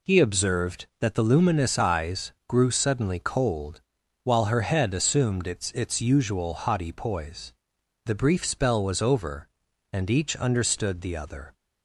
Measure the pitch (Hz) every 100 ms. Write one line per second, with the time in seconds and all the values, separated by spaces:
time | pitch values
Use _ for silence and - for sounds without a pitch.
0 | - 190 123 95 98 90 87 - - _
1 | 113 - 110 143 180 156 131 - 101 85
2 | 82 98 - _ - 120 123 - 139 123
3 | 101 90 - 131 123 78 73 82 _ _
4 | _ _ 127 117 107 120 101 160 113 92
5 | - 147 120 95 87 87 - - 113 -
6 | 117 139 107 95 85 80 - 104 82 -
7 | 117 90 76 82 - _ _ _ _ _
8 | - 104 135 175 - - 131 113 95 90
9 | 113 135 82 71 - _ _ _ _ 98
10 | 95 127 151 - 127 120 110 - 104 87
11 | 90 82 80 69 71 _ _ _